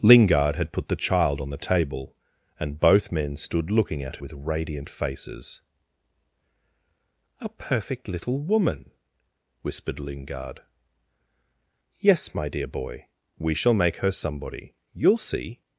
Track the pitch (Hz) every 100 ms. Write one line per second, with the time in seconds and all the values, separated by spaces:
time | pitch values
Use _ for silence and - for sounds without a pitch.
0 | 107 120 98 76 73 73 82 - - 85
1 | - 92 78 71 69 71 - 92 73 67
2 | 67 _ _ _ _ _ 76 73 82 101
3 | - 80 73 71 - 85 80 110 104 73
4 | 67 - 71 71 73 80 78 73 71 -
5 | 71 67 - 57 - - _ _ _ _
6 | _ _ _ _ _ _ _ _ _ _
7 | _ _ _ _ 226 _ - 147 - 131
8 | - 90 - 135 156 220 151 73 - _
9 | _ _ _ _ _ _ 76 - - 69
10 | 71 69 69 67 65 - _ _ _ _
11 | _ _ _ _ _ _ _ _ _ _
12 | 196 175 - - 76 73 67 67 64 62
13 | _ _ _ _ 80 78 120 110 87 -
14 | 98 - 80 73 67 67 - _ _ 85
15 | 151 226 - 62 64 120 _